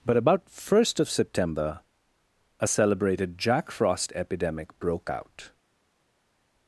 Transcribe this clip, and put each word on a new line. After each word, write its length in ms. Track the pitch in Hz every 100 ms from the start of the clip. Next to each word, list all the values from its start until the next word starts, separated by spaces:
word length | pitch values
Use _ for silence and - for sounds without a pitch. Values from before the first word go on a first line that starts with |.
But 120 | - 120
about 320 | 123 185 _
first 500 | - - 208 233 -
of 100 | 151
September 720 | - 110 - 87 78 76 76 _ _ _ _ _ _ _ _
a 80 |
celebrated 720 | 107 - 104 98 98 92 95 87
Jack 340 | 113 131 -
Frost 400 | - 101 90 -
epidemic 640 | - 90 90 87 78 78 _
broke 300 | 87 85 -
out. 420 | 62 - - - _ _ _ _ _ _ _ _ _ _ _